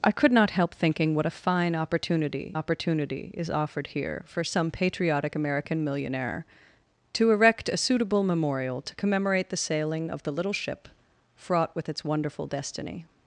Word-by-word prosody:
I - - +7
could 295 +6 +5
not 220 -4 +7
help 175 -1 +1
thinking 160 -1 +2
what 155 +1 +1
a - - -2
fine 175 -1 +1
opportunity 160 -3 -1
opportunity 155 -3 -2
is 170 -1 -5
offered 150 -2 -2
here 145 -2 -5
for 170 - -3
some 165 0 0
patriotic 160 -5 0
American 150 +1 -1
millionaire 140 +1 -3 0.7
to 225 -1 +5
erect 225 +1 +6
a - - 0
suitable 210 -1 +3
memorial 140 -8 0
to - - -9
commemorate 195 -2 +1
the 185 - -4
sailing 160 0 -1
of - - -7
the 155 - -4
little 175 +7 -2
ship, - - -5 0.5
fraught 170 -3 0
with 165 - -6
its 155 +2 -5
wonderful 150 -1 -3
destiny. 140 +4 -7
160 Hz, 165 wpm, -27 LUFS, 150-185 Hz, 0.7 s, I